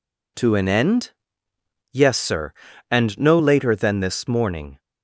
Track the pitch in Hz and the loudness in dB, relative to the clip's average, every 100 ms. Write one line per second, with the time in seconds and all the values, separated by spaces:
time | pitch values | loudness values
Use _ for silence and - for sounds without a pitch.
0 | _ _ _ - 120 104 95 101 151 240 | _ _ _ -2 0 2 2 0 2 0
1 | - _ _ _ _ _ _ _ _ 127 | -4 _ _ _ _ _ _ _ _ 0
2 | 139 113 - 90 76 _ - - _ 120 | 2 2 -4 -6 -6 _ -20 -20 _ 0
3 | 117 98 147 165 147 143 131 107 110 101 | 0 0 2 4 4 2 2 0 0 0
4 | 92 - - 117 110 85 71 71 _ _ | -4 -6 -4 -2 -2 -4 -10 -18 _ _